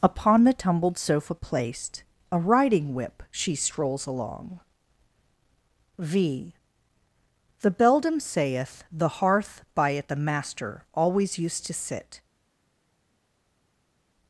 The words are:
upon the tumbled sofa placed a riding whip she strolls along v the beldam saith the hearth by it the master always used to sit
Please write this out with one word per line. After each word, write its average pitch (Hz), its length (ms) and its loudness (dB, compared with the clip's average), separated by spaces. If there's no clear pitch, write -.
upon 220 420 4
the 254 80 6
tumbled 175 440 -2
sofa 151 380 -2
placed - 680 -8
a 175 80 0
riding 190 560 2
whip - 340 -8
she - 240 -4
strolls 139 540 -4
along 131 520 -8
v 165 560 -2
the 208 80 4
beldam 277 500 4
saith 135 720 -4
the 160 160 0
hearth 196 460 0
by 143 160 2
it 143 200 -4
the 143 80 -2
master 143 680 -4
always 180 440 2
used 170 300 -6
to 165 60 -8
sit - 460 -10